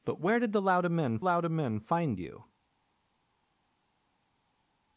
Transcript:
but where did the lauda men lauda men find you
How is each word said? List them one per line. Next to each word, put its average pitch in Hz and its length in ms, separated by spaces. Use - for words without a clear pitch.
but - 160
where 226 200
did 233 120
the 208 100
lauda 180 280
men 156 300
lauda 175 300
men 135 320
find 151 400
you - 240